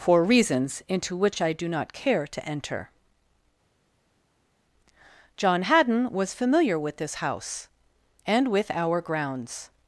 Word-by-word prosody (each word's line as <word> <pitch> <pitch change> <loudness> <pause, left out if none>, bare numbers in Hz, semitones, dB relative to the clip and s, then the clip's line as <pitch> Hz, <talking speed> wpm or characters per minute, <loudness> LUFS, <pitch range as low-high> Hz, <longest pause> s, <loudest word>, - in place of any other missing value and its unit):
For 175 -2 +6
reasons 160 - +3
into 185 -1 -3
which 205 -1 +1
I 160 -1 +1
do 170 +2 -6
not 155 -4 -4
care 240 - 0
to 145 - -10
enter, 150 -2 -7 2.5
John 180 -2 +3
Haddon 245 - +4
was 195 0 -2
familiar 255 - +2
with 150 -1 -6
this 155 -3 -6
house, - - -6 0.6
and 235 +7 +3
with 205 -1 0
our 170 +1 -1
grounds. 140 -7 -6
180 Hz, 130 wpm, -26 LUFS, 155-220 Hz, 2.5 s, For